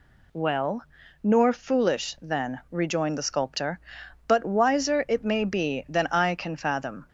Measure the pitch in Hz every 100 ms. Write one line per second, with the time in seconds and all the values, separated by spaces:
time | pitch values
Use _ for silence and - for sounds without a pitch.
0 | _ _ _ 160 160 139 139 220 - -
1 | - _ 208 226 240 247 - 262 208 123
2 | - - 160 151 127 127 - 175 170 165
3 | 156 147 147 147 131 - 143 180 - -
4 | - - - 226 196 202 240 277 277 294
5 | - 233 214 220 208 196 156 135 - 165
6 | - 175 180 175 170 156 156 139 131 101
7 | -